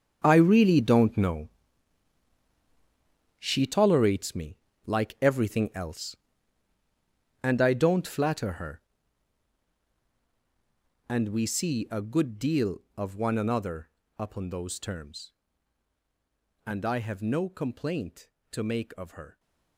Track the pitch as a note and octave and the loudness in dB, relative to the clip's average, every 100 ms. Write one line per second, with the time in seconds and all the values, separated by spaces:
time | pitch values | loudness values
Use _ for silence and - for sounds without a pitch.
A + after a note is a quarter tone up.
0 | _ _ D3+ E3 E3+ A3 G#3 D#3+ A2+ A#2 | _ _ 6 8 8 8 8 6 6 6
1 | A2 - F#2+ D#2+ D#2 _ _ _ _ _ | 6 4 0 -2 -10 _ _ _ _ _
2 | _ _ _ _ _ _ _ _ _ _ | _ _ _ _ _ _ _ _ _ _
3 | _ _ _ _ - - C3+ - G#3 D#3 | _ _ _ _ -4 -2 0 2 4 6
4 | G#2+ G2 - F2+ D#2 - _ _ - G#2+ | 4 2 -6 -10 -10 -14 _ _ -4 -2
5 | G#2+ - C3+ C3 G#2+ A2+ G#2+ F#2+ E2+ - | -2 2 0 2 -2 0 -4 -4 -10 -10
6 | - - _ _ _ _ _ _ _ _ | -14 -16 _ _ _ _ _ _ _ _
7 | _ _ _ _ C3 B2 B2+ B2+ D#3+ F3+ | _ _ _ _ -2 2 2 4 2 2
8 | - - D3 D#3 G#2 E2+ D#2+ D#2+ _ _ | -2 -4 -2 -2 -6 -8 -12 -12 _ _
9 | _ _ _ _ _ _ _ _ _ _ | _ _ _ _ _ _ _ _ _ _
10 | _ _ _ _ _ _ _ _ _ _ | _ _ _ _ _ _ _ _ _ _
11 | - A#2+ G#2+ A2 A2+ - F3+ B2 - A2 | -4 -2 -2 -2 -2 -2 -2 -4 -4 -8
12 | G#2 D3 C#3+ G#2 C3+ D#3+ G#2 F2 _ - | -4 -2 -2 -4 -2 0 -2 -4 _ -10
13 | G2 G2 A2+ A2+ G#2+ A#2+ G2 D#2+ - _ | -10 -4 -2 0 -2 -2 -4 -10 -14 _
14 | _ - G#2+ - F2+ F2+ F2 - - F2 | _ -12 -10 -8 -8 -8 -8 -10 -10 -10
15 | D2 - - _ _ _ _ _ _ _ | -12 -18 -20 _ _ _ _ _ _ _
16 | _ _ _ _ _ _ - G2+ A2+ B2 | _ _ _ _ _ _ -8 -6 -4 -4
17 | G#2+ G2 G#2+ D3 F#3 - C3+ - D3 E3+ | -6 -6 -4 -4 -4 -6 -8 -6 -6 -6
18 | F#2 - - _ _ - A2 A#2 A2+ - | -8 -14 -20 _ _ -6 -4 -4 -6 -14
19 | F2+ - D2+ _ _ _ _ | -16 -16 -18 _ _ _ _